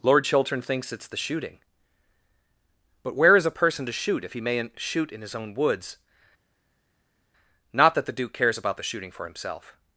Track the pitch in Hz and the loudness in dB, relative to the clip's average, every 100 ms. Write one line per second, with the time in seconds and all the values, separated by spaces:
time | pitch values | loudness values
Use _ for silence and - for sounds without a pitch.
0 | 127 143 139 139 135 131 - 131 - 117 | 6 4 6 2 2 -4 -4 -6 -4 -12
1 | - - - 156 120 - _ _ _ _ | -10 -8 -6 -6 -6 -12 _ _ _ _
2 | _ _ _ _ _ _ _ _ _ _ | _ _ _ _ _ _ _ _ _ _
3 | 127 131 165 196 165 - 165 156 123 - | -8 4 8 8 6 2 0 0 -6 -4
4 | - 165 90 123 117 120 117 - - 165 | -2 -2 -4 -6 -2 -2 -4 -8 -4 -2
5 | 156 110 107 113 107 104 147 101 - - | -4 -6 -10 -8 -8 0 0 0 -6 -18
6 | _ _ _ _ _ _ _ _ _ _ | _ _ _ _ _ _ _ _ _ _
7 | _ _ _ _ _ _ _ 120 156 147 | _ _ _ _ _ _ _ 4 4 4
8 | - 117 123 - 123 113 101 95 - 113 | -4 -6 -8 0 0 2 -4 -4 -8 -8
9 | 92 - 87 82 95 80 - _ _ | -10 -12 -12 -10 -10 -10 -14 _ _